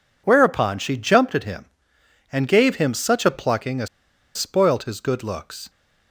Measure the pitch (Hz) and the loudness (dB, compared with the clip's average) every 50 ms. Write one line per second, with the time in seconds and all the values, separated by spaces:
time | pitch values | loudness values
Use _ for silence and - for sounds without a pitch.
0 | _ _ _ _ _ 196 233 285 269 202 - - 120 101 101 101 - - 139 120 | _ _ _ _ _ 2 6 6 6 4 2 0 -2 0 -2 -4 -4 -6 -6 -6
1 | 107 - 190 240 254 247 - 147 - 110 90 - - _ _ _ _ _ _ _ | 0 4 4 4 4 4 -2 -6 -6 -6 -12 -12 -16 _ _ _ _ _ _ _
2 | _ _ _ _ _ _ - 135 135 127 185 214 254 262 - - 160 131 117 - | _ _ _ _ _ _ -4 -4 0 2 4 4 4 2 0 0 -2 -2 -2 -4
3 | - - 240 233 - 185 - - - 131 117 110 - 127 131 131 110 - _ _ | 0 -2 -2 2 0 -2 -2 0 -2 -2 -2 -2 -4 -8 -6 -6 -8 -8 _ _
4 | _ _ _ _ _ _ _ - - _ - 185 190 175 131 107 - 123 104 98 | _ _ _ _ _ _ _ -10 -10 _ 2 2 4 4 2 0 -4 -10 -12 -6
5 | - 139 127 123 - 107 95 78 - _ - - - - _ _ _ _ _ _ | -4 -4 -4 -4 -6 -10 -10 -10 -12 _ -18 -18 -18 -20 _ _ _ _ _ _
6 | _ _ | _ _